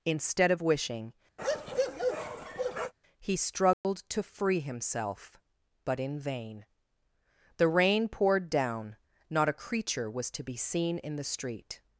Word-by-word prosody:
Instead 165 +3 +4
of 180 -2 +3
wishing, 120 -8 +1 2.1
he 195 - -1
struggled 190 +1 +3
to 215 - -1
free 190 -2 0
himself, 120 - -5 0.4
but 130 0 -1
in 140 +3 -3
vain. 115 -7 -7 0.9
The 170 - +7
rain 190 +6 +6
poured 195 -3 +3
down, 115 -8 -1 0.3
not 155 -1 +4
a 150 - -4
creature 170 - -2
was 125 +2 -3
to - - -6
be 130 -2 -8
seen 170 +8 0
in 150 0 -7
the 145 - -5
street. 120 -6 -5
150 Hz, 125 wpm, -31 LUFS, 120-180 Hz, 2.1 s, The